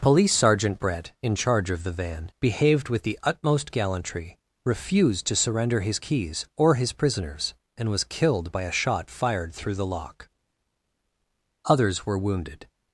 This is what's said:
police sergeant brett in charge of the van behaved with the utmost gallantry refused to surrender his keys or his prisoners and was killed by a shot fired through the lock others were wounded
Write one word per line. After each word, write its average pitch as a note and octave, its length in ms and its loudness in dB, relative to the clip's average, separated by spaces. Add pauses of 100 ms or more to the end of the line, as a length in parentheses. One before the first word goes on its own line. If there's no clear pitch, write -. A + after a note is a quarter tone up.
police D#3+ 320 6
sergeant G#2+ 460 4
brett E2+ 320 -4 (100)
in A2+ 140 0
charge G#2 340 0
of F2 140 -4
the F2+ 80 -4
van E2+ 480 -6
behaved C#3+ 500 2
with A#2 140 -2
the G#2+ 180 -4
utmost D3 500 0
gallantry F2+ 680 -4 (260)
refused B2+ 600 2
to A2 80 -2
surrender A#2 460 0
his G#2 180 -2
keys F2+ 480 -4 (100)
or D3+ 200 4
his A#2+ 180 -2
prisoners F2+ 600 -4 (220)
and A2+ 140 -2
was G2+ 160 -2
killed G2 440 0
by F#2 120 -4
a F2 100 -4
shot G2 380 -2
fired F#2+ 420 -2
through - 220 -6
the F#2+ 120 -2
lock E2+ 440 -8 (1400)
others A#2 400 2
were G2+ 120 -2
wounded F#2+ 480 -4 (280)